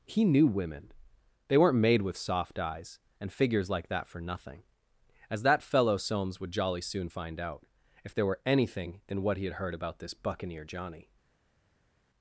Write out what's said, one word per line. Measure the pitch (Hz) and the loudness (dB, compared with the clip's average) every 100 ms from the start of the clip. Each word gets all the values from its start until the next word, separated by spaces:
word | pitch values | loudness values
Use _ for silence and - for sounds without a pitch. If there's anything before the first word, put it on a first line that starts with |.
He | - - | -2 2
knew | 214 139 151 | 4 6 6
women; | 98 85 73 - - - _ _ _ _ | 4 -4 -8 -14 -20 -20 _ _ _ _
they | 139 | 6
weren't | 175 127 | 6 6
made | 110 117 | 6 4
with | 95 - | 2 -6
soft | - 90 87 - | -2 -2 -2 -4
eyes | 85 80 85 - _ _ | -6 -6 -14 -20 _ _
and | 101 | -12
figures | - 131 110 92 | -2 2 2 0
like | 90 - | -4 -4
that | 90 - | -6 -6
for | 85 | -10
nothing, | 85 90 - 73 _ _ _ _ _ _ - | -8 -8 -10 -20 _ _ _ _ _ _ -10
as | 110 | -2
that | 127 147 | 2 2
fellow | - 135 120 | 2 2 4
Soames | 98 - 104 95 90 | 2 -2 -2 -2 -6
would | 92 | -6
jolly | 95 92 90 | -2 -2 -2
soon | - 101 | -6 -6
find | 87 - 82 82 | -6 -8 -8 -8
out, | 85 71 _ _ _ _ | -8 -10 _ _ _ _
if | - | -8
there | - 101 | -2 -2
were | 95 | -2
anything | 131 139 120 - 87 92 _ | 0 2 2 -4 -10 -12 _
in | 98 | -4
what | 101 95 | -2 -2
he | |
had | 95 | -4
heard | - 95 | -6 -8
about | 85 85 - | -6 -8 -10
this | 85 | -14
Buccaneer | - 104 87 92 80 | -8 -8 -6 -10 -10
Johnny. | 78 90 90 80 - _ _ _ _ _ _ _ _ _ _ _ | -12 -10 -10 -12 -20 _ _ _ _ _ _ _ _ _ _ _